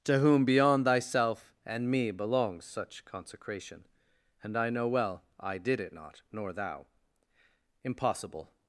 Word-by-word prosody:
To 140 -2 +4
whom 145 -1 +7
beyond 135 +1 +6
thyself 125 -3 +2
and 115 +2 -3
me 125 -4 +1
belongs 105 -3 -1
Such - - -10
consecration? - - -11 0.6
And 105 +2 -6
I 115 0 +2
know 120 0 -1
well, 120 -7 -1 0.2
I 95 -1 -5
did 130 +8 0
it - - -7
not, - - -18
nor 105 -4 -7
thou. - - -7 1.0
Impossible! 80 -2 -4
120 Hz, 140 wpm, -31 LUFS, 105-130 Hz, 1.0 s, whom